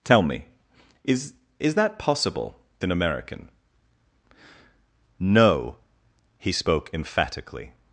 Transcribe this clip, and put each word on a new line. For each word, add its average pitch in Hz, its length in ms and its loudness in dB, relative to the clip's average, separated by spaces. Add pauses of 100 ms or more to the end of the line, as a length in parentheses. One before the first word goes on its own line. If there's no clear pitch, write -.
Tell 117 200 6
me, 67 240 -4 (560)
is 131 300 -4 (260)
is 151 160 -2
that 214 240 0
possible 73 600 -4 (240)
an 90 80 -2
American?" 85 580 -4 (1700)
"No!" 92 600 4 (600)
he - 140 -4
spoke 82 420 -2
emphatically. - 800 -6 (220)